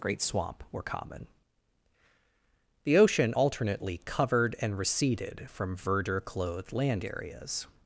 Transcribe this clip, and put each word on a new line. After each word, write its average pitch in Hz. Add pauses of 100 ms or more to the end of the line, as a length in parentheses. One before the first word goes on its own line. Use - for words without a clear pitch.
Great 98
swamp -
were -
common. - (1600)
The 147
ocean 160
alternately 101
covered 120
and 104
receded 98
from 92
verdure 95
clothed 90
land 123
areas. - (180)